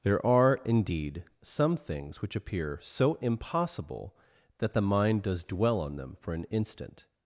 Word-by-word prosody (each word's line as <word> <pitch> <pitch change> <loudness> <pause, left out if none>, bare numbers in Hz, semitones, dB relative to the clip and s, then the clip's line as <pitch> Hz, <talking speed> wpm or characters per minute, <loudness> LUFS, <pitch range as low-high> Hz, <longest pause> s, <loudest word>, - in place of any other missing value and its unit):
There 100 +1 +2
are, 125 +2 +7
indeed, 85 -8 0 0.2
some 155 +3 +1
things 75 - -9
which - - -6
appear 75 -3 -4
so 140 +5 +2
impossible 165 +9 -3 0.4
that - - -2
the 110 - +3
mind 100 +1 +3
does 95 -4 -2
dwell 110 +5 +1
on 75 -4 -5
them 65 -2 -11
for 85 - -6
an 85 +1 -5
instant. 110 0 -5
105 Hz, 155 wpm, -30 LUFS, 85-120 Hz, 0.4 s, are